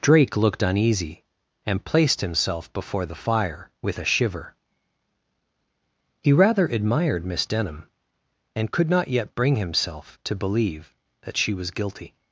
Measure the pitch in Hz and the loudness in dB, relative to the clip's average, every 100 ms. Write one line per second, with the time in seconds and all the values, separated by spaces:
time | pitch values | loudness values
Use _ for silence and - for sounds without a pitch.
0 | - 160 135 107 107 - 95 98 113 104 | 6 6 6 4 2 2 0 2 2 0
1 | 80 78 _ _ _ _ - 95 - 160 | -4 -10 _ _ _ _ -4 -4 0 2
2 | 156 - 90 82 - 85 - 98 - 98 | 2 0 -2 -2 -2 -6 -8 -10 -6 -6
3 | 85 - - 113 92 82 - _ 101 - | -6 -6 0 0 0 -6 -18 _ -6 -4
4 | - - 117 90 - _ _ _ _ _ | -2 0 0 -2 -12 _ _ _ _ _
5 | _ _ _ _ _ _ _ _ _ _ | _ _ _ _ _ _ _ _ _ _
6 | _ _ 139 143 202 208 175 113 107 127 | _ _ 4 6 6 4 0 0 0 2
7 | 170 87 90 85 - 110 98 76 - _ | 0 -2 -2 -4 -2 -2 -2 -6 -16 _
8 | _ _ _ _ _ 110 110 - 160 180 | _ _ _ _ _ -6 -2 0 2 0
9 | - 123 107 - 131 123 90 80 - 78 | 0 -2 -2 0 2 2 0 -4 -4 -10
10 | - - - 98 95 107 107 78 76 _ | -16 -16 -8 -4 0 0 0 -4 -14 _
11 | _ _ - - - 95 92 - 101 - | _ _ -10 -4 -4 -4 -6 -4 -6 -6
12 | - _ _ | -18 _ _